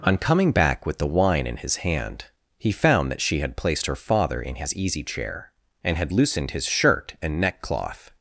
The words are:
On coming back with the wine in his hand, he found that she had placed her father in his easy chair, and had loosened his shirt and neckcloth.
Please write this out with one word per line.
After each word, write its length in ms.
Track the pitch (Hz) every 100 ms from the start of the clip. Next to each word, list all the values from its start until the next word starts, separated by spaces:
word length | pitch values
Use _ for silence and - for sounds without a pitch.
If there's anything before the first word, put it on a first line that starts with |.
On 140 | - 95
coming 340 | - 165 185
back 360 | 110 78 65 80
with 100 | 73
the 80 |
wine 400 | 73 82 95 78
in 120 | 62 60
his 200 | 69 -
hand, 480 | 90 78 52 - - _ _ _
he 140 | 110
found 400 | - 160 113 67
that 100 | -
she 180 | - 76
had 160 | 69
placed 300 | - 90 76
her 100 | -
father 460 | 69 - 110 85 62
in 140 | 60
his 180 | 65 76
easy 300 | - 95 78
chair, 480 | 71 - 57 - - _ _ _
and 140 | 87 82
had 160 | 78
loosened 400 | 92 139 - 69
his 160 | 71 -
shirt 480 | - 151 71 - -
and 220 | 80 76
neckcloth. 680 | 92 - - 62 50 - - _